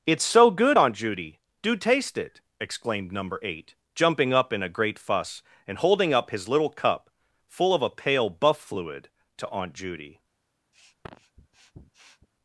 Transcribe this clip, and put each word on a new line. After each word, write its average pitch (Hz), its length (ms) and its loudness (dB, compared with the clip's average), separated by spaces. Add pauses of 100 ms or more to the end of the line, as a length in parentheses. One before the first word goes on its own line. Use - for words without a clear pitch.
"It's 160 160 0
so 233 260 8
good, 226 300 4
Aunt 131 180 4
Judy, 98 460 -6 (200)
do 226 140 0
taste 240 420 0
it!" - 240 -8 (200)
exclaimed 101 500 -6
number 95 300 -6
eight, 85 340 -10 (200)
jumping 156 380 2
up 131 200 2
in 104 100 -4
a 92 60 -6
great 107 300 -4
fuss, - 440 -4 (240)
and 98 120 -10
holding 185 340 2
up 120 180 0
his - 180 -8
little 147 220 0
cup, - 380 -2 (380)
full 185 260 0
of 170 80 2
a 113 100 0
pale 135 380 -2
buff 139 300 2
fluid, 80 500 -10 (300)
to - 100 -8
Aunt 92 240 -8
Judy. 80 480 -12 (2250)